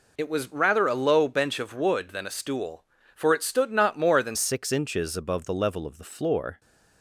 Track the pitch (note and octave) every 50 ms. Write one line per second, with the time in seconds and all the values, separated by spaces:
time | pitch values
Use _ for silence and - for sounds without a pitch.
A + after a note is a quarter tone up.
0 | _ _ _ - D3+ D3 D#3 D3 C3 - D3+ D3 E3 F#3 G#3+ G3+ G3+ C3+ B2 B2+
1 | C3 C#3+ D3+ D#3 D#3 C3+ A#2+ C#3 C#3+ C#3+ C3 - A#2+ G#2+ A#2 B2 D3+ F#3+ F3 G#2
2 | F2+ F2 F#2+ F#2+ F#2+ G2 - - - D3 C#3 B2+ G2 E2 D#2+ - _ _ _ _
3 | _ _ _ - - D#3 D#3+ D#3 - - - B3+ C4+ A3+ A3 G#3+ G#3 G3+ - D3
4 | D#3 E3+ E3 C#3 A#2 A#2 A2+ - - - C3 B2+ - - C3 C#3 D3+ - - F#2
5 | E2+ D#2 D#2 F#2 D#2 D#2 F2+ F2 D#2+ - F#2 F#2 G#2 G#2 F2+ F2+ D#2+ D2+ D2+ D#2+
6 | E2+ - - - C#3 E3 C#3+ E2+ A#1+ B1 - _ _ _ _ _ _ _ _ _